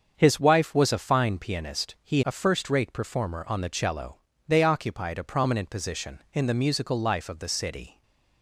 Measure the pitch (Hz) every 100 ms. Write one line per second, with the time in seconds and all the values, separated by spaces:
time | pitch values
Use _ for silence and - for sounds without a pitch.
0 | _ _ 151 - 143 160 156 143 139 113
1 | - 131 120 95 - 87 76 71 - -
2 | _ 147 143 - 196 180 - 139 113 -
3 | 110 131 98 85 80 104 90 - 95 76
4 | 64 - _ _ - 160 160 151 113 -
5 | 87 82 85 139 131 113 92 104 90 82
6 | - 69 _ 147 127 117 139 143 131 123
7 | 113 92 - 80 87 - 90 65 60 _
8 | _ _ _ _